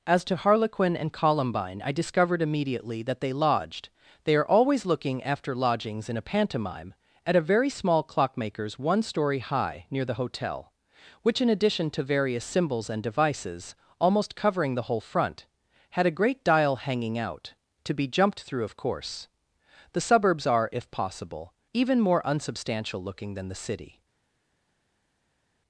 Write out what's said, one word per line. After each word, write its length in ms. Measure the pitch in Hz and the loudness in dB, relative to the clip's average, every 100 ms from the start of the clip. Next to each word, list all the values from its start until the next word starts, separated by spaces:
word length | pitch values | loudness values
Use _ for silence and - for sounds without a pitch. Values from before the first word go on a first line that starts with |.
| - | 2
As 160 | 175 | 0
to 100 | - | 2
Harlequin 600 | 180 202 214 220 - 185 170 | 0 4 4 2 0 0 2
and 160 | 156 | -2
Columbine, 720 | - 156 151 127 110 92 95 | 2 2 4 2 -2 -4 -6
I 80 | 135 | -4
discovered 500 | 143 165 - 175 175 | -4 0 2 2 2
immediately 600 | 156 151 139 117 113 113 | 0 0 -2 -4 -4 -6
that 180 | 117 127 | -4 -4
they 120 | 135 | -4
lodged 560 | 135 156 117 82 - - _ _ _ | 2 2 2 0 -12 -16 _ _ _
(they 120 | - | 2
are 120 | 151 - | 2 6
always 360 | 202 254 285 | 4 6 2
looking 380 | 185 156 143 131 | 2 0 0 -4
after 320 | 135 143 - | -2 -4 -4
lodgings 560 | 123 127 117 113 107 107 | 0 2 0 -2 -6 -4
in 80 | 117 | -6
a 60 | |
pantomime) 720 | - 202 208 131 98 80 87 - _ _ | -2 0 0 0 -4 -8 -14 -18 _ _
at 120 | 165 | 2
a 120 | 175 156 | 4 4
very 220 | 208 277 | 2 2
small 320 | - 185 160 | 0 2 2
clockmaker's 760 | - - 135 - 110 - 107 - | 2 2 2 0 -6 -4 -8 -4
one 240 | 143 202 | 0 0
story 340 | 220 - 147 139 | 0 0 0 0
high, 480 | - 135 92 73 - | -2 -2 -2 -4 -6
near 120 | 135 | -4
the 140 | 127 117 | -2 -2
hotel; 560 | 120 - 110 67 - _ _ _ - - | -4 -4 -6 -6 -12 _ _ _ -20 -2
which, 200 | 220 233 | -2 2
in 80 | 247 | 2
addition 400 | 202 214 - 156 | 2 0 0 -4
to 140 | - | -4
various 420 | 135 143 135 120 - | -2 0 0 -2 -2
symbols 440 | 185 170 117 107 | 0 0 -2 -4
and 140 | 110 | -4
devices, 720 | 107 107 156 - 95 87 - - _ _ | -2 0 0 0 -8 -10 -14 -20 _ _
almost 360 | 175 208 196 - | 2 2 -2 -2
covering 380 | 208 180 143 | -2 0 -2
the 140 | 123 120 | -2 -2
whole 140 | 113 | -4
front, 460 | - 180 113 73 _ _ _ _ _ | -2 -2 -2 -4 _ _ _ _ _
had 160 | - 180 | 0 0
a 120 | 160 | 2
great 280 | 220 262 - | 0 2 4
dial 320 | 160 147 131 | 4 4 0
hanging 400 | 143 123 113 113 | -2 -2 -2 -2
out, 360 | 107 76 - _ _ _ | -4 -8 -16 _ _ _
to 100 | - | -6
be 140 | 147 139 | -2 -2
jumped 320 | 175 202 - | 2 2 0
through, 200 | - 131 | -8 -4
of 140 | 104 - | -4 -4
course. 500 | 127 78 - - - _ _ _ _ - - | -6 -4 -8 -14 -16 _ _ _ _ -20 -8
The 100 | 175 | -6
suburbs 440 | - 233 196 160 139 | 4 4 4 2 2
are, 240 | 117 113 | 2 0
if 180 | 123 - | -4 -8
possible, 600 | - 95 - 87 80 82 _ _ | -6 -6 -6 -12 -12 -14 _ _
even 260 | - 247 254 | -2 0 2
more 220 | 196 175 | 4 2
unsubstantial 800 | 131 151 - 120 - 110 107 101 | 0 -4 -4 -8 -6 -6 -6 -8
looking 300 | 92 92 101 | -8 -10 -10
than 160 | 98 95 | -8 -8
the 140 | 92 | -10
city. 360 | - 92 78 _ _ _ _ _ _ _ _ _ _ _ _ _ _ _ _ _ | -8 -8 -10 _ _ _ _ _ _ _ _ _ _ _ _ _ _ _ _ _